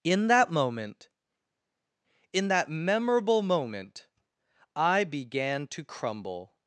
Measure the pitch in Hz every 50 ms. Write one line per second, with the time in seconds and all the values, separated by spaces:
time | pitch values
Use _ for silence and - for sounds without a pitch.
0 | _ 165 185 196 220 226 240 247 254 - 170 151 135 127 117 113 107 104 - _
1 | - _ _ _ _ _ _ _ _ _ _ _ _ _ _ _ _ _ _ _
2 | _ _ _ _ _ _ - 185 196 196 190 180 - 143 156 156 165 185 202 226
3 | 233 240 240 240 208 214 226 220 202 185 180 160 135 113 107 98 92 101 _ -
4 | - _ _ _ _ _ _ _ _ _ _ _ _ _ _ 147 160 175 185 202
5 | 202 165 143 143 127 117 135 135 135 139 139 139 147 - - - 147 - - -
6 | - 117 107 107 95 95 90 90 92 98 _ _ _